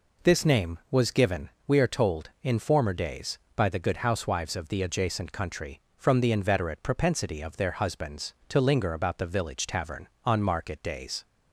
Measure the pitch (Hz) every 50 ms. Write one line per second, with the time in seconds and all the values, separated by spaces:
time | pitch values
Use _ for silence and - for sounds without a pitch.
0 | _ _ _ _ _ 180 175 - - 160 139 110 90 82 85 - _ _ - 131
1 | 120 - - - 127 95 90 78 69 - _ _ _ - 143 143 127 110 - -
2 | 120 98 82 80 - - _ _ - 135 120 107 - - 151 151 123 101 92 85
3 | 90 76 64 - - - - _ _ _ _ - 107 98 82 92 - 113 95 -
4 | - 120 113 - - - 98 87 80 - - 98 82 - 107 98 92 87 - -
5 | 95 87 - - 87 85 - - 101 85 - - 80 69 - _ _ _ _ _
6 | - 147 131 123 123 120 110 104 92 104 98 92 90 82 78 _ - - 131 -
7 | - 180 160 - - 80 78 76 76 80 - - 98 90 - - 107 92 - _
8 | 80 73 76 73 - - _ _ _ _ - 143 131 131 143 127 98 87 82 80
9 | 95 90 90 - 92 85 90 98 85 80 - - - - - 90 80 - 76 -
10 | 87 _ _ _ _ 123 113 107 104 98 85 82 - - 78 - - - 73 65
11 | 67 - - - - _ _ _ _ _